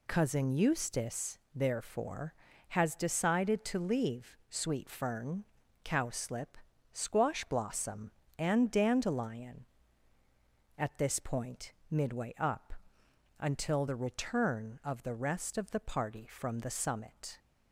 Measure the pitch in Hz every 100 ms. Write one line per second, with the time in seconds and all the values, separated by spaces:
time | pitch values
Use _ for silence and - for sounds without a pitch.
0 | - 175 151 143 135 135 233 320 - 131
1 | 117 - - - _ 127 135 117 - -
2 | 110 98 156 - - - - 185 165 -
3 | 170 - 170 175 196 214 - 190 180 247
4 | 202 123 - - _ - 160 139 - -
5 | 127 110 123 185 - - _ _ - 147
6 | 120 - - 120 143 - - _ _ -
7 | - 214 262 - - 127 104 - - 101
8 | 107 _ _ - 175 220 240 208 208 254
9 | 233 131 113 113 123 - - _ _ _
10 | _ _ _ _ _ _ _ - 143 -
11 | 139 - - 131 123 123 - _ - 156
12 | 139 120 117 - 151 110 - - - _
13 | _ _ _ _ 151 135 - 147 139 123
14 | 127 - - 240 220 113 110 120 143 120
15 | 127 113 135 175 - - 196 214 - 143
16 | 110 117 113 - 127 117 120 - - 113
17 | 110 _ - - _ _ _